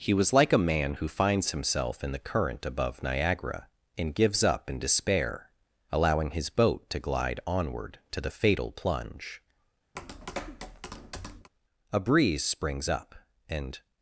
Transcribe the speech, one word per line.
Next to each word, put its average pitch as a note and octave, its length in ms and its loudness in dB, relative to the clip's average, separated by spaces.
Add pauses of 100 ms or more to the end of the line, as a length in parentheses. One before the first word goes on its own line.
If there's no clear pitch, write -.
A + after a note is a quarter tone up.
He G#2 140 2
was F#2+ 180 4
like C#3+ 180 6
a G#2 160 6
man D2 280 2
who D2+ 160 -4
finds G2 420 2
himself C2+ 540 -2
in C#2 80 -2
the C2+ 120 -8
current D2+ 400 -2
above B1+ 380 -4
Niagara, C#2 640 -2 (300)
and D#2+ 180 -4
gives G#2+ 300 4
up C#2 240 2
in C2 100 -4
despair, C2+ 720 0 (400)
allowing D#2 400 2
his D#2 180 -4
boat - 420 2
to D2 100 -4
glide B1+ 440 -2
onward D2+ 540 -4 (140)
to - 80 -4
the C#2+ 100 -4
fatal F#2 400 2
plunge. - 720 -4 (2500)
A G#2 80 2
breeze G#2+ 420 4
springs C#2 460 -4
up - 280 -4 (340)
and C#2+ 300 -6 (220)